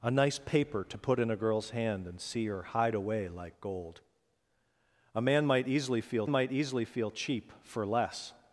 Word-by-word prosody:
A 120 Hz, -, +2 dB
nice 140 Hz, +2 st, +4 dB
paper 145 Hz, +1 st, +1 dB
to -, -, -11 dB
put 130 Hz, -2 st, +2 dB
in 120 Hz, -1 st, +2 dB
a 110 Hz, -, +1 dB
girl's 110 Hz, 0 st, 0 dB
hand 110 Hz, -5 st, -2 dB
and 90 Hz, 0 st, -12 dB
see 110 Hz, +4 st, -3 dB
her 95 Hz, -3 st, -4 dB
hide 115 Hz, +4 st, +2 dB
away 105 Hz, -1 st, -1 dB
like 85 Hz, -1 st, -13 dB
gold. 90 Hz, -5 st, -8 dB, 1.1 s
A 110 Hz, -, -1 dB
man 140 Hz, +4 st, +5 dB
might 130 Hz, -2 st, +4 dB
easily 130 Hz, -4 st, +2 dB
feel 115 Hz, -1 st, -1 dB
might 130 Hz, -2 st, +3 dB
easily 130 Hz, -4 st, 0 dB
feel 115 Hz, -2 st, -3 dB
cheap 110 Hz, -3 st, -3 dB
for 110 Hz, -2 st, -4 dB
less. 115 Hz, +4 st, -1 dB
115 Hz, 190 wpm, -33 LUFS, 105-130 Hz, 1.1 s, man